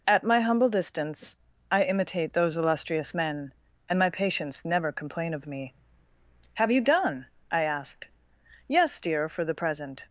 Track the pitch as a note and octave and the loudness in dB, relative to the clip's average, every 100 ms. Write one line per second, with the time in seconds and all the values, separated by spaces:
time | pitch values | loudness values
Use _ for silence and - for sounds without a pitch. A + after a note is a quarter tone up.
0 | - G#3 G#3+ A#3 A3+ A#3 B3 G#3 E3+ - | 4 2 4 2 4 4 4 2 0 -2
1 | D3+ D3+ - - _ _ _ G3 E3 G3 | -4 -2 -2 -4 _ _ _ 0 2 0
2 | F#3 F#3 D#3 E3+ E3+ D#3+ D#3+ D#3 - D#3+ | 0 -2 -2 0 0 2 0 0 0 -2
3 | D3 E3+ D#3+ D3 C#3 _ _ _ _ F#3 | -2 -2 -2 -4 -10 _ _ _ _ 0
4 | F#3 F3+ G3 - D3 - E3 F3 D#3+ - | 2 0 -2 -2 -2 -2 0 -2 -2 -6
5 | D3 - E3 D#3 D3 C#3 C3 _ _ _ | -8 -6 -6 -6 -8 -10 -12 _ _ _
6 | _ _ _ _ - - A3 B3+ A#3+ E4+ | _ _ _ _ -14 -2 2 4 4 2
7 | E4+ C3 B2+ _ _ E3 D#3 D3 C3+ - | 2 -4 -12 _ _ 0 0 -2 -4 -8
8 | - _ _ _ _ - - D#4 E4 - | -16 _ _ _ _ -20 0 2 4 0
9 | F3 D3+ D#3 - D#3+ D#3 E3 D3 C#3 C3 | -2 -2 -2 -2 -4 -2 -2 -4 -8 -12
10 | - | -16